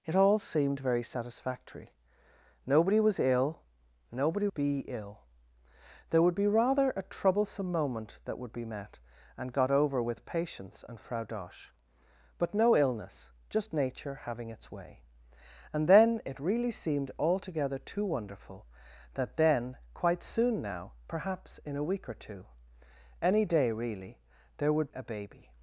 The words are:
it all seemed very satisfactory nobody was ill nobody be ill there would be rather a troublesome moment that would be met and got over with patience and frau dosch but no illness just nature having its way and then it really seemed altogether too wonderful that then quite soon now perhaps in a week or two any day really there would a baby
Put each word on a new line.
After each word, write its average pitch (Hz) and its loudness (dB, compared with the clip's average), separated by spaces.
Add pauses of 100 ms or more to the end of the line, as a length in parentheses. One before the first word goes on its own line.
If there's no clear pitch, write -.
it 165 -4
all 196 6
seemed 139 0
very 123 0
satisfactory 120 -6 (760)
nobody 170 4
was 214 2
ill 131 2 (500)
nobody 165 -2
be 143 -2
ill 104 -10 (880)
there 165 6
would 175 4
be 202 2
rather 254 4
a 190 -4
troublesome 190 0
moment 135 -2
that - -6
would 120 -10
be 117 -6
met 107 -8 (380)
and 123 -6
got 131 2
over 139 4
with 117 -4
patience - -6
and 117 -12
frau 113 -6
dosch 98 -10 (680)
but - -2
no 220 4
illness 123 0 (180)
just - -2
nature 139 -2 (120)
having 117 -6
its - -12
way 92 -14 (720)
and 151 0
then 220 8
it 135 -8
really 226 0
seemed 143 -2
altogether 156 -2
too - -4
wonderful 101 -8 (460)
that 127 -4
then 127 2 (160)
quite 175 0
soon 226 0
now 98 -6 (140)
perhaps 185 -6
in 143 -6
a 143 -2
week 190 -4
or 113 -6
two 98 -14 (760)
any 208 4
day 151 4
really 110 -6 (380)
there 147 2
would 151 0
a 131 -8
baby 104 -10 (120)